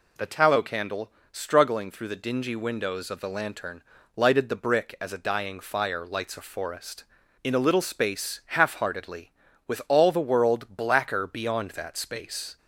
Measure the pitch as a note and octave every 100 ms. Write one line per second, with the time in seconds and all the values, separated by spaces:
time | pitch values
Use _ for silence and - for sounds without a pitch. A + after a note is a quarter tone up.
0 | _ - - - D#3 C3 G#2+ A2+ G#2 G2+
1 | A2 _ _ - - D3+ C#3+ A2+ G2 -
2 | A2 G2 A#2 B2+ B2+ A2+ A#2 A#2 G2 F#2
3 | F2+ F#2+ G2 G2 G#2+ G2 F2+ E2+ _ -
4 | _ - A#2+ C3 B2+ A2+ A#2 A#2 - -
5 | F#2+ F#2+ G#2 G2+ G2 F#2+ - G#2 G2+ F2
6 | F2 F#2+ F#2 - - - F2+ F2 - -
7 | _ _ _ _ C3 B2+ C3+ F#3 - -
8 | A2 G2 - - - - D#3+ - G#2 F#2
9 | F#2 F2 E2+ _ _ _ - A#2 - C#3+
10 | F3 E3+ C3 B2 A#2+ A#2 - G2 A#2 C3
11 | C3+ G2+ F#2+ A2+ A2+ A2+ G2 F2 E2 -
12 | - - - - - -